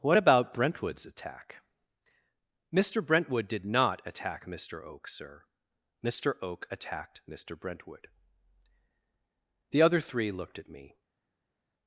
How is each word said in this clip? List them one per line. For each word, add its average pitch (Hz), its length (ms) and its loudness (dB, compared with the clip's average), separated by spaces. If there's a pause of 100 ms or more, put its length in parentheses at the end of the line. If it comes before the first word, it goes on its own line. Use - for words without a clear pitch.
"What 156 160 4
about 143 380 6
Brentwood's 117 520 -2
attack?" - 520 -14 (1120)
"Mister 196 300 2
Brentwood 139 480 2
did 98 160 -6
not 107 420 2
attack 87 400 -8
Mister 85 340 -8
Oak, 76 280 -14
sir; 73 340 -10 (580)
Mister - 400 0
Oak 90 280 -10
attacked - 560 -10
Mister 78 320 -12
Brentwood." 87 500 -12 (1600)
The 143 100 4
other 165 180 6
three 113 320 -2
looked 92 280 -8
at 80 100 -16
me. 69 280 -20 (880)